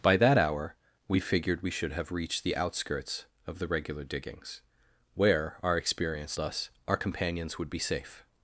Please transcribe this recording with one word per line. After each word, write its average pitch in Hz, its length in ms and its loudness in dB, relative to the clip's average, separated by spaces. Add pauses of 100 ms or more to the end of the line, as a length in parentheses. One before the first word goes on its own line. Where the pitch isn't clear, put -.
By 95 160 6
that 127 200 8
hour 76 380 2 (320)
we 98 120 4
figured 87 420 0
we 92 100 -2
should - 200 -4
have 78 200 -4
reached 87 320 -4
the 87 120 0
outskirts - 720 -4 (200)
of 87 140 -8
the 87 80 -4
regular 76 360 -2
diggings, - 580 -10 (520)
where, 82 500 4
our 87 140 2
experience 80 600 -2
us, 76 300 -4 (180)
our 98 100 2
companions 85 600 -4
would 80 120 -6
be 78 100 -6
safe. - 460 -6 (180)